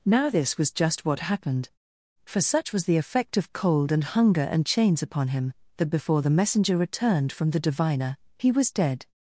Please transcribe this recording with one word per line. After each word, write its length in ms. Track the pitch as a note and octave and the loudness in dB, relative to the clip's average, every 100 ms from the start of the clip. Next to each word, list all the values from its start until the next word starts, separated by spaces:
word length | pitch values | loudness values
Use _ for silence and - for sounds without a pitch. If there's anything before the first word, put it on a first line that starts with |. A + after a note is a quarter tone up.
Now 260 | G3 A#3 D4 | 2 2 2
this 280 | F3+ C3 - | 0 -2 -2
was 140 | D3+ | -4
just 320 | - E3 - | 0 -2 0
what 160 | D#3 C#3 | -4 -4
happened. 480 | E3 G3+ C#3+ C3 B2+ _ _ _ _ _ | -4 -4 -2 -4 -6 _ _ _ _ _
For 160 | - G3+ | -6 -4
such 320 | - D4+ - | 0 -2 0
was 140 | G3+ F3 | -4 0
the 100 | E3 | 0
effect 400 | - B3+ B3+ - | 0 -4 -2 -4
of 160 | - | -4
cold 400 | - F#3 D3+ C#3+ | -4 0 2 2
and 100 | D#3 | 0
hunger 460 | C#3+ A3+ A3+ E3+ C#3 | 0 2 4 4 0
and 180 | D#3+ D3+ | -2 0
chains 360 | - A3 D#3+ | 2 2 2
upon 280 | D3+ D3 C3+ | -2 -4 -2
him, 220 | C3 C3 - - - | -2 -4 -8 -20 -6
that 140 | D#3 | -2
before 320 | D#3+ - D3 | -2 0 0
the 80 | C#3+ | 2
messenger 480 | D3+ G#3 A3 G3 F3+ | 2 2 0 0 0
returned 560 | F3 - A#3+ E3 C3+ | -2 -2 0 0 -2
from 160 | - D#3 | -2 -2
the 100 | D#3 | 0
diviner, 560 | D#3 C#3 D#3+ C#3 C3 C#3 - _ | -2 0 -2 0 -4 -8 -16 _
he 140 | B3+ | 0
was 200 | B3+ C4 | 2 0
dead. 360 | - D3+ C3 - _ | 0 0 -2 -10 _